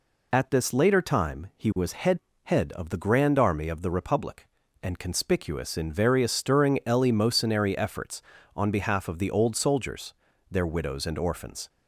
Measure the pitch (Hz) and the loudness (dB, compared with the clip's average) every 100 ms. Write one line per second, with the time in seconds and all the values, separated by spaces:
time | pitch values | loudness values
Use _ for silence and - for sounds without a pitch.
0 | _ _ _ 127 131 131 - 123 180 196 | _ _ _ 0 4 0 2 4 4 4
1 | - 127 78 67 92 _ 113 92 87 - | 2 0 0 -4 -14 _ -2 0 -2 0
2 | 180 185 _ _ - 165 78 - 82 90 | 0 0 _ _ -2 0 0 -6 -8 -4
3 | 98 123 143 139 110 76 80 80 90 90 | 2 2 4 4 4 2 -4 -4 -2 -2
4 | - 147 - - _ _ _ _ 90 90 | 0 -2 -2 -12 _ _ _ _ -8 -6
5 | 95 - - 180 - 71 64 - 80 78 | -4 -6 -2 -2 -2 -8 -6 -6 -4 0
6 | 113 131 117 - - 139 143 139 - 120 | 2 2 0 -2 2 2 4 0 0 2
7 | 127 110 113 - 113 107 101 - - - | 2 2 2 2 0 2 0 0 -4 -6
8 | - - - - _ - 104 101 113 98 | -10 -12 -16 -20 _ -2 0 0 0 -2
9 | 95 85 98 101 117 107 143 143 - 52 | -2 -4 -2 2 0 2 0 0 -2 -10
10 | - _ _ _ _ 95 87 82 71 69 | -14 _ _ _ _ -2 0 -2 -4 -6
11 | 82 80 85 82 53 - - _ | -6 -2 -2 -4 -10 -14 -16 _